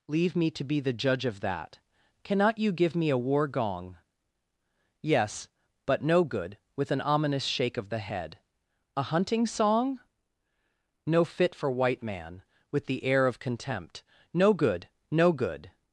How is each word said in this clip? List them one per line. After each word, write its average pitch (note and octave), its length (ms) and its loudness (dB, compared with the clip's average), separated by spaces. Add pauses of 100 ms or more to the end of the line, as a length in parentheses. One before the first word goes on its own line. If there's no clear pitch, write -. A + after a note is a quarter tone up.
"Leave E3 280 0
me E3 140 2
to D3 140 -6
be D3 160 0
the C3 140 0
judge C3 320 0
of G2+ 160 -4
that. F#2 360 -6 (460)
Cannot G3+ 340 2
you G#3+ 140 0
give E3 240 2
me E3 160 2
a C3 80 2
war C#3 280 0
gong?" F#2+ 520 -4 (1000)
"Yes, C3 480 0 (380)
but C3+ 160 0
no E3 220 4
good," G#2 340 -4 (200)
with C#3+ 160 -2
an C3+ 80 0
ominous C#3+ 440 0
shake - 320 -2
of G2+ 120 -8
the A2+ 100 -6
head. F2+ 400 -8 (560)
"A C#3 80 -2
hunting F#3+ 420 0
song?" A#3 540 0 (1040)
"No E3 200 4
fit - 280 0
for - 160 -4
white B2 320 0
man," F#2 420 -10 (280)
with D3 160 -2
the C3 160 -4
air C3 240 4
of B2 140 -2
contempt. A#2+ 640 -8 (280)
"No F#3+ 200 6
good, G#2 340 0 (240)
no E3+ 220 4
good!" F#2+ 380 -4 (220)